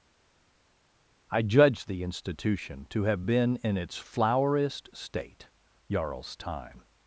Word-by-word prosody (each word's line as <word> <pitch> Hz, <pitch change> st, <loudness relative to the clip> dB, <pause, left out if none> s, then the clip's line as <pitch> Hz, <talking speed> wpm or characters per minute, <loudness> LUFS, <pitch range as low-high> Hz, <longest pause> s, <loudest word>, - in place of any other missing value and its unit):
I 115 Hz, -, +2 dB
judge 130 Hz, +3 st, +7 dB
the 95 Hz, -4 st, -6 dB
institution 90 Hz, -4 st, -4 dB
to 110 Hz, -3 st, -1 dB
have 100 Hz, -3 st, 0 dB
been 120 Hz, +2 st, +3 dB
in 110 Hz, -4 st, -1 dB
its 90 Hz, -3 st, -5 dB
floweriest 135 Hz, +5 st, +1 dB
state, -, -, -9 dB, 0.4 s
Jarl's -, -, -4 dB
time. -, -, -10 dB
110 Hz, 110 wpm, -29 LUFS, 95-125 Hz, 0.4 s, judge